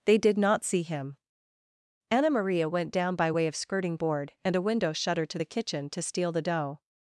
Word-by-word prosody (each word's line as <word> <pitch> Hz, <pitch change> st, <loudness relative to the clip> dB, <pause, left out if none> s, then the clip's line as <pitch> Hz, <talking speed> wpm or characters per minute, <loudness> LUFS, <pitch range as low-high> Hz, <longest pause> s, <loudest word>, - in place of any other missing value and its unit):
They 210 Hz, +1 st, +8 dB
did 210 Hz, -1 st, +4 dB
not 205 Hz, +1 st, +4 dB
see 185 Hz, -4 st, +1 dB
him. 140 Hz, -4 st, -7 dB, 0.9 s
Anna 265 Hz, +7 st, +5 dB
Maria 190 Hz, -, +1 dB
went 170 Hz, +1 st, -2 dB
down 180 Hz, -1 st, 0 dB
by 165 Hz, -2 st, +2 dB
way 165 Hz, 0 st, +2 dB
of 155 Hz, -, -5 dB
skirting 185 Hz, -4 st, -2 dB
board 155 Hz, -2 st, -2 dB
and 185 Hz, -1 st, +1 dB
a 180 Hz, -, +2 dB
window 215 Hz, -5 st, +1 dB
shutter 165 Hz, 0 st, 0 dB
to 175 Hz, -, -7 dB
the 165 Hz, -1 st, -2 dB
kitchen 155 Hz, -7 st, -4 dB
to 175 Hz, -, -6 dB
steal 180 Hz, 0 st, -1 dB
the 165 Hz, 0 st, -1 dB
dough. 155 Hz, -3 st, -2 dB
175 Hz, 215 wpm, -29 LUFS, 160-195 Hz, 0.9 s, They